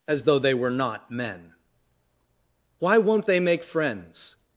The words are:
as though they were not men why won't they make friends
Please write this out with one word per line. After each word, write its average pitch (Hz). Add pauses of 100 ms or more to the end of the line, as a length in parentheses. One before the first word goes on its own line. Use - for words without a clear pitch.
as 147
though 143
they 135
were 123
not 123
men 101 (1200)
why 196
won't 214
they 185
make 170
friends 104 (200)